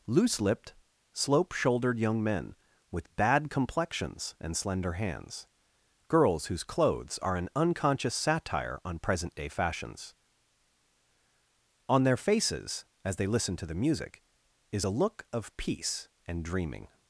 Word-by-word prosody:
Loose 235 - +4
lipped, 100 - 0 0.4
slope 145 +6 +3
shouldered 125 -2 +2
young 110 0 +1
men 105 -6 -2 0.3
with - - -8
bad 145 +1 +4
complexions 150 +5 -2
and 80 +1 -3
slender 95 -3 -1
hands. 95 - -6 0.6
Girls - - +5
whose - - -3
clothes - - +1
are 95 -1 0
an 90 +1 -4
unconscious 145 -7 +2
satire 70 - 0
on 85 -2 -7
present 85 0 -1
day 75 -2 -6
fashions. 80 - -4 1.7
On 135 +1 +6
their 130 -1 +5
faces, 210 +1 +1 0.2
as 95 -1 -2
they 100 - 0
listen 105 -3 +1
to - - -8
the - - -8
music, - - -1 0.5
is 105 0 0
a 95 - +1
look 195 - 0
of 115 -4 -6
peace - - -3 0.2
and 85 -1 -6
dreaming. 85 -1 -5
110 Hz, 135 wpm, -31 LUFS, 90-140 Hz, 1.7 s, On